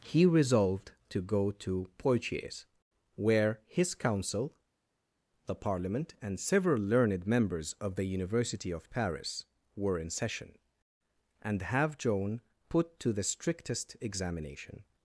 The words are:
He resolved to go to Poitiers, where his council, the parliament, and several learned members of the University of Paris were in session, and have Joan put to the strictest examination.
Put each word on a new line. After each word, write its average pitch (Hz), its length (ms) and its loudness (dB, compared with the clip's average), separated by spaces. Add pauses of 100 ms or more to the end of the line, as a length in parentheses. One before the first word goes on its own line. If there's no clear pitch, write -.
He 165 220 6
resolved 123 640 4 (180)
to 101 120 -2
go 101 300 2
to 92 460 -4
Poitiers, - 680 -2 (500)
where 107 500 4
his - 300 -2
council, 104 600 -2 (920)
the 95 100 -4
parliament, 98 680 -2
and 98 180 -6
several 180 420 2
learned 101 440 2
members 95 480 0
of 98 220 -6
the 98 100 0
University 95 680 -2
of 80 180 -8
Paris 92 560 -4 (300)
were 98 240 0
in 82 100 -6
session, - 480 -8 (840)
and 104 200 -2
have 139 360 -2
Joan 104 440 -2 (280)
put 165 300 0
to 117 140 0
the 98 100 -2
strictest - 800 -6
examination. 87 840 -8 (180)